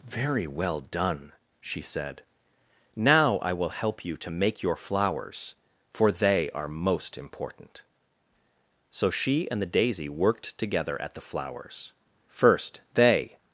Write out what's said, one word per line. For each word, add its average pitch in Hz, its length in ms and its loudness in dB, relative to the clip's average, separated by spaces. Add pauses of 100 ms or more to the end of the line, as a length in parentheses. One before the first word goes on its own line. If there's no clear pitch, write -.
"Very 127 440 -2
well 78 340 -2
done," 78 520 -4 (260)
she - 240 -10
said. 71 400 -8 (720)
"Now 131 420 4
I 90 160 -2
will 87 160 -2
help - 340 -4
you 82 140 -4
to - 140 -8
make 92 340 0
your 87 140 0
flowers, 95 800 -4 (340)
for 107 240 2
they 92 380 2
are 73 180 -6
most 85 480 -2
important." - 640 -12 (1080)
So - 180 0
she 139 420 0
and 107 100 -2
the 90 120 -4
daisy 92 380 0
worked 90 480 0
together 80 420 -2
at 73 140 -8
the - 80 -14
flowers. - 720 -10 (320)
First - 540 4 (140)
they 110 420 4 (160)